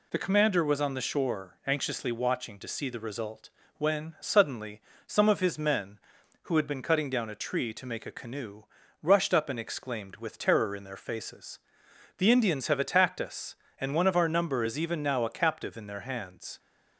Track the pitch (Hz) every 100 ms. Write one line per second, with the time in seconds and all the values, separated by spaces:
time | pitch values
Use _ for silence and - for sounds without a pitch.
0 | _ 185 - 202 214 180 151 143 143 131
1 | - 147 131 104 95 _ - 143 - 170
2 | 131 117 123 127 - 101 110 - 135 117
3 | 110 104 110 113 - _ _ _ 151 151
4 | 160 - - 214 160 120 107 104 _ -
5 | - - 208 202 180 143 151 127 98 107
6 | _ _ _ _ - 160 139 135 123 156
7 | 147 123 110 107 - 175 120 107 127 113
8 | 113 - 120 139 113 104 - _ _ _
9 | 151 196 - 170 - 120 113 - - 113
10 | 98 95 110 - - 160 107 101 98 98
11 | - 113 - - - - _ _ _ -
12 | - _ 190 247 220 139 - 135 139 185
13 | 185 - 95 - - - _ _ 135 147
14 | 185 175 165 170 170 131 113 120 160 165
15 | 147 135 117 - 165 - 104 113 104 101
16 | 110 123 92 92 - - _ _ _